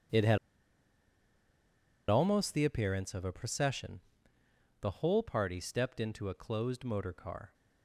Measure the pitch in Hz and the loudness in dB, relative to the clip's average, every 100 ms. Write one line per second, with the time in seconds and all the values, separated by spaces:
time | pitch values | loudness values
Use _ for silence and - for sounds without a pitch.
0 | _ 113 107 107 _ _ _ _ _ _ | _ 4 6 4 _ _ _ _ _ _
1 | _ _ _ _ _ _ _ _ _ _ | _ _ _ _ _ _ _ _ _ _
2 | - 110 185 208 - 151 147 - 101 95 | 2 4 6 2 2 0 0 2 0 0
3 | 95 95 92 - 113 - 139 - 95 95 | -4 -4 -6 -6 -8 -2 -2 -2 -10 -14
4 | _ _ _ _ _ _ _ _ 104 - | _ _ _ _ _ _ _ _ -6 0
5 | 160 208 226 117 95 90 - 123 127 - | 2 2 2 -2 0 -2 -4 -2 -2 -2
6 | 110 104 98 90 - 110 123 127 123 104 | -4 -4 -6 -6 -6 -2 -2 -4 -4 -2
7 | 92 - 90 - 98 _ _ _ | -4 -8 -10 -10 -14 _ _ _